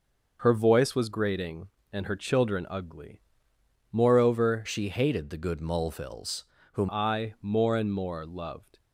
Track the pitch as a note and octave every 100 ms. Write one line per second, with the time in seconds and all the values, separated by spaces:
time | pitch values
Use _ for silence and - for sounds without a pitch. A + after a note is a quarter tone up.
0 | _ _ _ _ A#2+ A2+ A2+ A2+ C3+ B2+
1 | A2 G#2+ G#2 F#2+ F2 E2 G2 _ _ G#2
2 | F#2+ G2 - C3 A#2 G2 F2 G2 F2 D#2
3 | D2+ - _ _ _ _ _ _ _ A2
4 | A#2+ B2 A#2+ A#2 A#2 A2+ A2 - G2+ G#2
5 | C#3+ A2 D2 E2 F2+ D#2+ D#2+ E2+ E2 D#2
6 | C2 A1+ - - _ _ _ - F#2+ G#2
7 | G#2+ A2 A2+ - G2+ A2 A2+ A2+ G#2+ G2
8 | F#2 E2 D#2+ F2+ E2 C2+ _ _ _